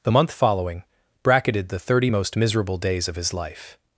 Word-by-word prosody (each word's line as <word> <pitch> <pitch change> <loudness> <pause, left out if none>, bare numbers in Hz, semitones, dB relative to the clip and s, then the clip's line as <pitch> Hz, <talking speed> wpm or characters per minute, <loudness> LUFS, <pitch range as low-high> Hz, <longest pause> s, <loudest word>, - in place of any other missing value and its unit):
The 115 - +1
month 145 +7 +5
following 90 -7 0 0.4
bracketed 125 -7 +3
the 95 - -6
thirty 125 +2 +2
most 105 -3 -1
miserable 110 -4 0
days 90 -1 -1
of 90 - -7
his 85 +1 -2
life. 85 -4 -10
100 Hz, 180 wpm, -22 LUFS, 90-125 Hz, 0.4 s, month